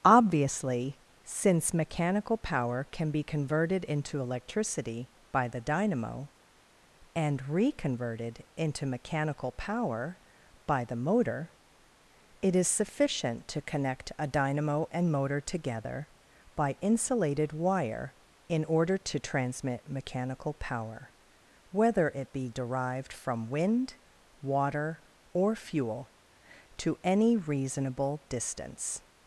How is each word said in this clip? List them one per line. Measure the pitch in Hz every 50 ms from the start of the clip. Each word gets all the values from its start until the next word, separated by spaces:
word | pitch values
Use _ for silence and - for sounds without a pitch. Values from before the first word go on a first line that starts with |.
| -
Obviously, | 170 220 247 233 196 170 151 139 131 - - - 131 127 120 123 139 135 - - _ - - -
since | - - - - 202 175 165 - - -
mechanical | 165 156 - - - 170 175 190 208 - - 226
power | 220 - - 175 131 120 120 120 127 139 -
can | - - 165 156
be | 147 151
converted | 147 - - 151 143 131 156 156 165 165 190 185 175
into | - 147 147 143 - - 143
electricity | 131 120 123 123 - - - 208 214 - - 160 127 120 113 117 123 - - - - -
by | - 135 123
the | 120 113 123
dynamo, | 117 143 151 175 208 214 170 123 110 110 120 120 139 143 _ - - - _ - - _ _ - - - - - - - _
and | 170 156 147 143 131 131
reconverted | 139 151 180 226 285 302 - - 147 123 117 123 117 113 113 117 117 113 - - - -
into | - 160 151 143 - 147
mechanical | 135 127 120 - - - 156 151 156 143 - - 127
power | - - - - 208 240 240 160 113 110 127 165 180 - - - - - - - - - -
by | - 147 131 120
the | - 123
motor, | 117 123 151 208 247 220 135 113 127 165 - - - _ - - - - _ - _ - - - - - - - -
it | - 190 175
is | 185 175
sufficient | - - - 208 - - - 285 285 - - - 127 117 117 - -
to | - 151
connect | - - - 147 139 131 127 - - - - -
a | 151
dynamo | 139 127 151 139 139 139 147 151 151 147 151 165 -
and | - 170 180 170
motor | 151 139 139 135 143 143
together | - - - 170 - 135 117 113 107 120 123 135 147 - - - - - - - - - -
by | - 147 139 135 -
insulated | - 202 226 226 - - 262 233 180 147 143 147 151 147
wire | 151 156 170 185 190 185 147 110 110 117 123 135 - - - - - - - -
in | 170 160 156
order | - 160 160 165 170 190
to | 190 - - - -
transmit | - - - 139 127 123 127 - - 131 123 113 -
mechanical | - 139 135 - - - 127 127 131 131 - - 151 147
power, | - - - 127 117 110 110 110 113 135 - - - - - - - - - - - _ -
whether | - 196 220 233 220 196 160 147
it | - 139 131 -
be | - 139 131 123
derived | 113 - 123 117 127 131 127 127 127 131 131 -
from | - - - - 120 117 113 113
wind, | 135 147 170 196 226 247 262 - - - - - - - - - - -
water, | - 135 139 139 139 143 139 147 151 156 165 - - - - - _ - -
or | 180 190 208 220
fuel, | - - - - 151 127 113 110 123 139 - - - _ - - - - - - - - - - -
to | - 165 151 -
any | - 180 190 202 220 233 233
reasonable | 220 165 151 147 139 135 131 - 147 135 135 127 147 139 139 147 151 - -
distance. | 135 120 - - - - - 62 - - - - - - - - _ _ _